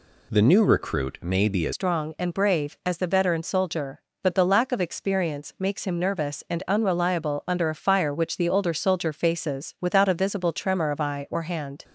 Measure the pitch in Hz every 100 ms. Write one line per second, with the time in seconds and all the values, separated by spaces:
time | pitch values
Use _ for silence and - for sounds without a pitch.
0 | _ _ _ 104 110 202 185 101 - 73
1 | 67 - 85 95 104 95 73 - 185 165
2 | 151 - 180 180 202 170 147 - 180 175
3 | 175 190 190 165 - 185 185 165 139 139
4 | _ _ 185 180 185 196 254 220 175 -
5 | 196 190 170 143 - _ 190 196 190 170
6 | 185 180 147 147 - 170 - 208 208 175
7 | 175 175 151 147 - 180 160 156 - 196
8 | 151 147 165 - 170 190 185 160 190 185
9 | 165 151 170 165 160 135 - _ 175 196
10 | 196 170 196 196 175 - 196 190 151 147
11 | 147 143 143 170 160 170 143 139 -